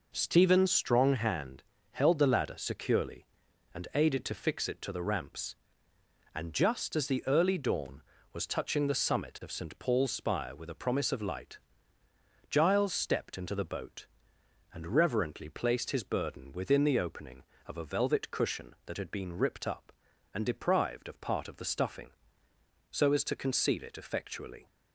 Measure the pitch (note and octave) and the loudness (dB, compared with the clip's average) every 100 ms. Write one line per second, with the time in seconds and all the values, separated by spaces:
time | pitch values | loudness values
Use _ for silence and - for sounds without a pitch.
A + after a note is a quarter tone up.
0 | _ - - F3 F#3 F#3 F#3 - - A#2+ | _ -6 4 6 8 6 6 2 4 4
1 | C3+ C3 A2+ E2+ C2+ C2 _ _ _ - | 6 4 0 -2 -4 -12 _ _ _ 2
2 | D3 D#3 C#3 A2+ D2+ - - A2 - A2 | 4 6 4 4 0 -6 -6 -4 2 2
3 | C#2 B1+ _ _ _ _ _ F#2 F2+ C#3+ | 2 -8 _ _ _ _ _ -10 -4 2
4 | D#3 C3+ - - - - - - - F2+ | 2 2 -4 -2 -4 -2 -6 -6 -6 -4
5 | F2+ G2+ C#2+ - - - _ _ _ _ | -2 -2 -4 -10 -10 -12 _ _ _ _
6 | _ _ _ - E2 D2+ F#3 A#3+ - D#3 | _ _ _ -8 -6 2 2 2 -4 -4
7 | C#3 C3 - D3 F#3 F#3 B2 F2 C2+ C2+ | -2 -2 2 2 4 2 0 0 -2 -12
8 | _ _ _ E2+ - - - D3 C#3+ C3+ | _ _ _ -8 -4 -4 0 0 0 0
9 | - A#2+ C2+ - - - E2+ - - B2 | 0 0 -2 -12 -12 -8 -8 -4 2 2
10 | C3+ - - F2 B1+ C#2+ D#2+ D#2+ - C3 | 2 -2 -2 -2 -4 -8 -10 -4 0 0
11 | C#3 B2 G2+ C2+ - - _ _ _ _ | 0 -2 -2 -4 -10 -20 _ _ _ _
12 | _ _ _ _ _ C#3+ E3+ G3+ G3+ - | _ _ _ _ _ 2 4 4 2 -2
13 | - B2 - - F2+ G2+ F2 D2+ C2 - | -2 -2 -2 -8 -4 -2 -2 -4 -8 -14
14 | - _ _ _ _ _ _ E2+ E2 A#2+ | -20 _ _ _ _ _ _ -10 0 2
15 | E3+ A#2+ D#2+ - D#2 - A#2 A#2+ - C3 | 4 2 0 -4 -12 -2 0 0 -2 -4
16 | G#2+ G2+ D#2+ - C2+ E2+ F#2+ C#3+ D3 A#2+ | -2 -2 -2 -6 -10 -6 2 4 6 2
17 | F2 - C#2 C2 - _ - E2 D#2 F#2+ | 0 -4 -14 -16 -20 _ -10 -8 -4 0
18 | C3 C#3+ - - A#2 - A#1+ - - E2+ | 0 0 -2 -2 -2 -2 -10 -16 -10 -6
19 | F#2 G#2 F#2 F2 C3 - - - - _ | -4 -4 -4 -2 -2 -2 -6 -6 -12 _
20 | _ _ _ G2 A2+ A#2+ - F#3 E2+ B1 | _ _ _ -4 -2 -2 2 2 0 -6
21 | - - - F#2+ - - F2+ - C3 - | -12 -8 -2 -2 -4 -8 -8 -2 -2 -4
22 | A#1 _ _ _ _ _ _ _ _ - | -16 _ _ _ _ _ _ _ _ 2
23 | C#3+ C#3+ - D3 C3+ - - F#2+ B1+ - | 2 4 0 -2 -2 0 0 0 -4 -14
24 | - G#2+ - - C2+ B1 - _ _ | -6 -6 -4 -10 -10 -12 -18 _ _